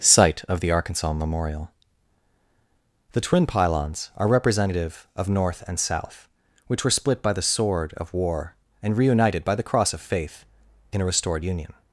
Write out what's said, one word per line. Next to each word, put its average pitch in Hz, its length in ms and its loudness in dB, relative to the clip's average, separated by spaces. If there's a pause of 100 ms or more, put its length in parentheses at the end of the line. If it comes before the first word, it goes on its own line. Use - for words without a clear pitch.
Site - 460 6
of 90 120 0
the 85 100 0
Arkansas 85 420 0
memorial. 78 560 -4 (1400)
The 123 100 0
twin - 240 4
pylons 80 720 0
are 104 100 0
representative 101 800 0 (100)
of 95 140 -4
North 95 380 0
and 90 120 -6
South, - 480 -6 (380)
which - 180 -4
were 131 60 0
split - 320 0
by 104 120 0
the 92 100 -4
sword 92 540 -2
of - 140 -10
war 85 440 -4 (260)
and 107 160 -2
reunited 113 480 4
by 98 80 0
the 107 160 -4
cross 107 240 0
of 80 80 -10
faith - 420 -6 (480)
in 101 100 -2
a 95 40 0
restored 87 400 -2
Union. 87 300 -6 (200)